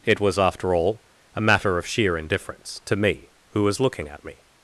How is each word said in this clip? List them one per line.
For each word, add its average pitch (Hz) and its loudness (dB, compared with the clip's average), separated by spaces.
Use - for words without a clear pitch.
It 107 2
was 98 2
after 92 2
all 90 0
a 107 -4
matter 104 2
of 85 -4
sheer 92 0
indifference - -8
to 110 0
me 101 -2
who 104 -2
was 101 0
looking 123 -2
at 73 -18
me. - -18